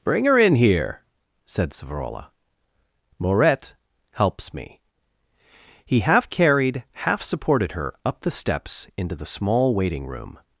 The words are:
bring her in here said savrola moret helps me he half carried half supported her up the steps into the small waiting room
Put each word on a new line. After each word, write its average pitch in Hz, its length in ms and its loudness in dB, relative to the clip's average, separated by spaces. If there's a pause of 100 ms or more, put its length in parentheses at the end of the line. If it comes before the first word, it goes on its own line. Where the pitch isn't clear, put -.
bring 190 220 0
her 277 120 4
in 208 180 6
here 95 460 2 (440)
said 80 260 -2
savrola 67 560 -10 (920)
moret 117 560 0 (380)
helps - 400 -2
me - 260 -14 (1040)
he 123 140 2
half 175 300 2
carried 135 540 2 (120)
half - 260 -4
supported 135 520 -2
her 73 200 -6 (120)
up - 160 -4
the - 100 -4
steps - 560 -2 (100)
into 87 180 -4
the 80 100 -10
small 117 500 0
waiting 82 320 -2
room 57 320 -12 (200)